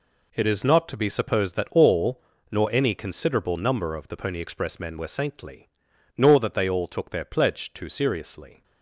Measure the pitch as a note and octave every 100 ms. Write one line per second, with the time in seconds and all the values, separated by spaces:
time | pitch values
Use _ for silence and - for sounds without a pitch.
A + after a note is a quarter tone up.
0 | _ _ _ - G#2+ G#2 B2+ D#3+ - A2
1 | G#2 - - G#2+ G2 - - E3 D3 F2
2 | G2 C3 _ _ _ G#2 G#2+ A#2+ C3 G2
3 | G2 - E3 B2+ F#2 E2+ A2 B2+ E2+ D#2
4 | - - G2 F2 E2 - E2+ - E2+ D#2+
5 | D#2+ - C#3+ - D2 C2 _ _ _ _
6 | _ - C3+ C#3+ A2 - F#2+ F#2 F2 -
7 | - F2 D2+ D#3 B2+ - - - E2 -
8 | C#3 F2 D2+ - C#2 C#2 _ _